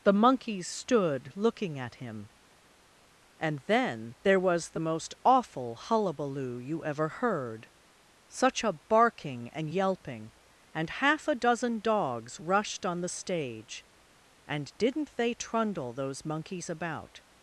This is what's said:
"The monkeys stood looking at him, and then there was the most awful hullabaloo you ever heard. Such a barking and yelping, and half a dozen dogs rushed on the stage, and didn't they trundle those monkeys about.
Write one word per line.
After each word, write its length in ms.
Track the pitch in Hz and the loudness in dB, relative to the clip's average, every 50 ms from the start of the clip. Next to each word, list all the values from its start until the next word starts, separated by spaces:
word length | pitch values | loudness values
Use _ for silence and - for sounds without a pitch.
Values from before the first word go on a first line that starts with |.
| _ | _
"The 100 | 208 196 | 6 6
monkeys 540 | 202 220 247 269 - - - 208 185 170 | 8 6 6 6 4 0 -8 -8 -8 -8
stood 680 | - - - - - 254 220 185 160 139 131 139 139 - | -8 -10 -10 0 2 2 4 4 2 0 -2 -6 -10 -8
looking 420 | 196 208 233 - - 220 170 147 | 0 0 0 0 0 -6 -6 -4
at 180 | 135 127 117 - | -6 -8 -10 -10
him, 360 | - 131 117 110 110 101 - - _ _ _ _ _ _ _ _ _ _ _ _ _ _ _ _ _ _ _ _ - | -12 -12 -10 -10 -12 -12 -14 -20 _ _ _ _ _ _ _ _ _ _ _ _ _ _ _ _ _ _ _ _ -4
and 200 | - 156 151 139 | -4 -4 -4 -4
then 560 | - - 208 247 262 190 123 110 110 117 117 _ - | 0 2 2 2 2 0 -4 -6 -10 -12 -14 _ 4
there 160 | 196 196 190 | 4 6 6
was 300 | 180 185 170 170 165 - | 6 4 2 2 -2 -4
the 100 | - 165 | -6 -4
most 340 | 165 160 160 160 - - - _ - | -2 -2 -2 -4 -4 -10 -14 _ 4
awful 520 | 220 254 262 226 - - 147 123 117 117 | 6 6 6 4 0 -8 -8 -8 -8 -8
hullabaloo 840 | - - - 226 220 208 185 151 139 147 139 139 143 131 127 120 | -10 -2 0 0 2 2 0 -2 -4 -6 -4 -4 -4 -4 -4 -6
you 260 | 123 123 135 160 156 - | -8 -6 -6 -6 -4 -4
ever 240 | 156 143 147 156 156 | -6 -2 -2 -2 -2
heard. 600 | - - 254 240 202 151 127 117 110 113 113 - _ _ _ _ _ _ _ _ _ _ _ | -2 -2 0 0 0 0 -4 -6 -8 -12 -14 -20 _ _ _ _ _ _ _ _ _ _ _
Such 360 | _ - - 254 262 - - - | _ -2 2 2 2 2 2 -2
a 100 | 220 170 | -2 -2
barking 760 | 143 _ _ 220 220 233 233 - - - 151 127 120 117 120 | -4 _ _ 6 6 6 6 4 -2 -10 -8 -8 -8 -10 -8
and 200 | - 147 160 | -6 -6 -6
yelping, 680 | 151 151 190 190 190 190 - - 156 123 110 107 113 - - _ _ _ _ _ _ | -2 0 0 2 2 0 -2 -6 -12 -12 -10 -12 -16 -20 -20 _ _ _ _ _ _
and 160 | - 160 160 160 | -4 -4 -4 -4
half 360 | - - 269 285 311 294 - | -2 2 2 2 2 2 0
a 80 | - 302 | -2 -2
dozen 460 | 233 - 240 240 226 254 240 233 214 | 2 4 2 2 2 0 -2 -2 0
dogs 580 | - 226 214 208 170 139 120 117 113 120 - - | 0 2 2 2 2 0 -2 -4 -6 -10 -14 -10
rushed 480 | 151 165 190 202 214 - - - - | -2 2 2 2 2 0 -8 -4 -4
on 140 | 190 175 175 | -4 -2 -2
the 80 | 175 175 | -4 -6
stage, 760 | - - - - 185 165 147 123 113 110 110 - - - - _ _ - _ _ _ _ _ _ _ _ _ | -6 -8 -4 -4 -2 -2 -2 -4 -8 -10 -12 -14 -16 -16 -16 _ _ -20 _ _ _ _ _ _ _ _ _
and 260 | - 147 147 143 - _ _ | -6 -4 -4 -4 -8 _ _
didn't 380 | 202 226 254 311 294 - - | 0 0 2 0 -6 -4 -2
they 180 | - 233 240 233 | -2 -2 -2 -2
trundle 580 | _ - - - 226 226 214 190 170 131 120 | _ -6 -2 0 0 0 0 -2 -4 -6 -6
those 320 | 117 135 135 135 135 - - | -6 -4 -4 -4 -6 -6 -6
monkeys 460 | 156 151 160 156 - 196 180 165 - | -6 -6 -4 -6 -8 -10 -8 -6 -8
about. 520 | 170 160 180 165 151 113 82 - _ - _ _ _ _ | -8 -6 -6 -6 -6 -8 -10 -14 _ -20 _ _ _ _